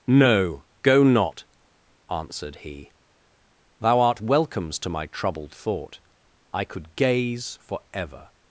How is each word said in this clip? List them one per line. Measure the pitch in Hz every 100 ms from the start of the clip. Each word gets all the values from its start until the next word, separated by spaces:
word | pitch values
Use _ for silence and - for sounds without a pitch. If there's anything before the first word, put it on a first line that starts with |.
| -
"No, | 135 131 107 92 76 _ _
go | 135 135
not." | 139 120 87 - - _ _ _ _ _ _
Answered | 85 82 - 76 73
he. | 76 71 69 _ _ _ _ _ _ _ _ _
"Thou | 113 123
art | 120 117
welcomes | 110 143 160 - 82 -
to | 90
my | 80 78
troubled | - 98 80 73
thought. | - 110 92 69 - _ _ _ _ _
I | 92
could | 101 - 76
gaze | - 135 123 123 120 - -
for | _ 98 _
ever." | 98 85 67 - _ _